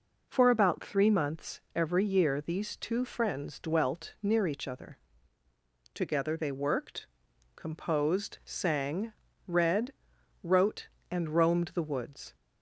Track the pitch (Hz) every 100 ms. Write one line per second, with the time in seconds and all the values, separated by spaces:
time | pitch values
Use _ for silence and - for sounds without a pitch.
0 | _ _ _ - 247 233 190 - - 196
1 | 208 202 147 165 - - _ 175 160 180
2 | 208 190 156 139 147 175 208 - - 233
3 | 254 - 220 139 147 - 160 160 131 160
4 | - - 202 226 185 139 - 127 110 -
5 | _ _ _ _ _ _ _ _ _ -
6 | 180 143 135 156 147 139 143 214 294 -
7 | - _ _ _ _ - 165 160 - 156
8 | 151 190 202 - - - 180 151 139 170
9 | 226 _ _ _ - 175 165 196 247 _
10 | _ _ _ _ 170 185 202 - - _
11 | _ 180 160 160 165 170 170 - 151 139
12 | 117 139 - _ _ _